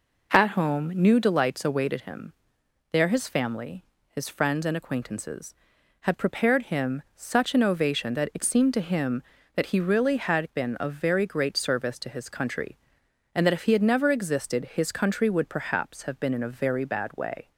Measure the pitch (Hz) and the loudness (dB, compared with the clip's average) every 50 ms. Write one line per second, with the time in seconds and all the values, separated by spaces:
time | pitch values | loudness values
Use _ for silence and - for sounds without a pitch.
0 | _ _ _ _ _ _ - 190 214 208 - 190 165 151 147 147 151 160 185 185 | _ _ _ _ _ _ 6 6 6 6 2 0 2 2 0 0 -2 -4 0 4
1 | 180 202 226 247 220 214 175 147 131 131 131 - - 151 139 139 135 147 - - | 6 6 6 6 4 4 4 4 2 2 0 -2 -4 -2 0 0 0 -2 -4 -6
2 | - - - - - - _ _ _ _ _ _ _ _ _ _ _ _ - 160 | -6 -10 -12 -12 -14 -16 _ _ _ _ _ _ _ _ _ _ _ _ 2 2
3 | 160 175 214 262 - - - 147 123 117 117 110 120 143 175 185 _ _ _ _ | 2 4 2 -2 -2 -2 -2 -2 -2 -2 -4 -6 -8 -10 -12 -16 _ _ _ _
4 | _ _ _ 143 139 - - - 151 143 143 156 160 165 156 165 - - 143 123 | _ _ _ -8 -8 -8 -2 0 0 2 2 0 0 -2 -2 -4 -4 -4 -6 -6
5 | 117 - 107 104 - - 76 - - - _ _ _ _ _ _ _ _ _ _ | -4 -6 -10 -10 -8 -10 -12 -12 -14 -18 _ _ _ _ _ _ _ _ _ _
6 | - - 185 - - 185 - - 226 226 254 269 240 - 165 143 131 127 131 139 | -2 -2 -2 0 -2 -4 -2 0 2 2 2 2 0 -2 -2 -2 0 -2 -2 -6
7 | - _ _ _ - - - 240 247 - - 254 226 202 185 165 160 143 143 - | -8 _ _ _ -14 0 0 0 0 2 2 2 4 2 2 2 0 0 0 -2
8 | - 117 120 147 151 - _ 180 - - - 240 262 269 247 220 165 170 185 160 | -4 -4 -2 -2 -4 -4 _ -6 -6 2 2 4 4 4 2 0 -2 0 0 0
9 | 143 131 123 - - _ _ _ _ _ _ - 170 - - 190 175 180 202 220 | 0 0 -2 -4 -6 _ _ _ _ _ _ -4 -2 0 0 0 2 2 2 2
10 | 247 277 277 247 - - 170 160 160 - _ 147 127 120 117 - - 147 147 147 | 2 2 0 0 0 0 0 0 0 -2 _ -4 -2 -2 -4 -4 -6 -6 -4 -2
11 | - 165 180 190 208 196 - 156 139 143 - - - - 131 123 - 123 123 - | 0 0 2 2 0 -2 0 -2 -2 0 -2 -4 -2 0 -2 0 -2 -4 -6 -6
12 | - 127 - 127 - - - - 139 120 - - 65 - - _ _ _ _ _ | -14 -10 -10 -10 -12 -12 -6 -6 -6 -4 -4 -6 -6 -8 -10 _ _ _ _ _
13 | _ _ _ _ _ _ _ 170 175 175 170 165 - 226 220 208 208 220 240 262 | _ _ _ _ _ _ _ 2 4 4 2 2 2 2 2 4 4 2 2 2
14 | 285 285 285 240 202 160 147 135 - - - 123 - - - - 160 - - - | 2 2 2 0 0 -2 -2 -4 -2 -2 -4 -4 -4 -4 -4 -2 -2 -2 -2 -2
15 | - 196 196 - 226 220 190 165 156 _ - 151 - - - 92 - - - - | -2 0 0 0 0 2 2 0 -2 _ -6 -8 -4 -2 -2 -2 -4 -6 -12 -12
16 | - - 131 _ 147 135 131 120 120 120 127 - 135 135 127 127 135 127 107 104 | -10 -10 -6 _ -2 -2 -2 -2 -4 -6 -4 -2 0 0 0 0 -2 -4 -4 -4
17 | 104 - - - 64 57 - - - _ _ | -4 -6 -6 -6 -6 -6 -8 -10 -14 _ _